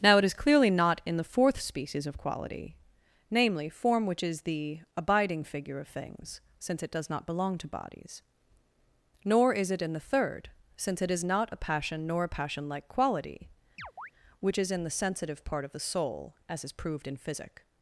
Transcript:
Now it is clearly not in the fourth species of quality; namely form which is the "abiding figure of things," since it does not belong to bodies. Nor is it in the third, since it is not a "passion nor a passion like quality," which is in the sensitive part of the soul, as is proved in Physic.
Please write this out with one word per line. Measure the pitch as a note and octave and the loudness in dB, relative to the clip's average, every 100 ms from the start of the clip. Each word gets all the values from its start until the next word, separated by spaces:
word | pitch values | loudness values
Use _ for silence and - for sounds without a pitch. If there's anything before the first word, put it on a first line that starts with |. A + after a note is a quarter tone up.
Now | G3+ G3+ | 10 8
it | |
is | G3 | 6
clearly | - C#4+ D4 A#3 | 2 6 8 8
not | F3+ E3+ E3 | 6 4 2
in | - E3+ | -2 -4
the | |
fourth | E3 - C4 - | 0 4 4 4
species | - - C#3+ C#3+ C#3+ | -6 -6 -6 -6 -6
of | - | -6
quality; | - - - - - - _ _ _ _ _ | -6 -6 -6 -8 -12 -16 _ _ _ _ _
namely | A3+ A#3+ E3+ D#3 | 2 2 2 -6
form | - A#3+ A#3 G#3 | -2 2 2 0
which | F3 | -2
is | F3 D#3+ | -2 -4
the | - D#3 D3+ D#3 - - | -4 -4 -6 -8 -10 -6
"abiding | D#3+ G#3 G3+ D#3+ | 2 2 2 -2
figure | D3 D3 C#3+ C#3 | -6 -8 -8 -10
of | - | -10
things," | C#3 C3 - - - _ _ | -10 -12 -14 -14 -16 _ _
since | - E3 | -6 -6
it | E3 | -4
does | E3 D3+ | -6 -4
not | D3+ - | -6 -4
belong | E3+ F#3+ F3 | -2 -2 -2
to | - | -6
bodies. | - G1+ G1+ - - _ _ _ _ _ _ _ _ _ _ | -10 -10 -14 -18 -20 _ _ _ _ _ _ _ _ _ _
Nor | G3 A3 B3 | 2 4 6
is | G#3+ F#3 | 2 0
it | F#3 | -2
in | D#3+ | -2
the | D#3+ - | -6 0
third, | C4+ F#3+ - - - _ | 0 0 -4 -14 -20 _
since | - - F3+ | -8 -4 -2
it | F3+ | 0
is | F3+ | 0
not | F3 F#3+ A3+ | 0 0 -2
a | - | -6
"passion | - D3+ - D#3+ D#3+ | -2 -2 -2 -6 -2
nor | E3+ | -2
a | F3 | -2
passion | - C#3+ - D3 | -4 -6 -6 -8
like | C#3+ _ | -10 _
quality," | - C4+ F#3 D2+ - - - _ - - - - _ - _ | 0 2 0 -6 -14 -18 -20 _ -16 -16 -14 -18 _ -20 _
which | F#3+ G3 | 0 0
is | F#3 | 0
in | F#3 | -2
the | E3 | -2
sensitive | - F#3+ F#3 D#3 D3 | -2 -2 0 -2 -2
part | - D3+ | -4 -4
of | C#3 | -4
the | D3 | -8
soul, | - F#3 C#3+ D2+ - _ - | -4 -2 -2 -4 -10 _ -10
as | E3 | -8
is | D3+ | -8
proved | - E3+ D3 C#3 | -8 -6 -6 -6
in | C3+ | -8
Physic. | - D3 - - _ _ | -8 -8 -10 -18 _ _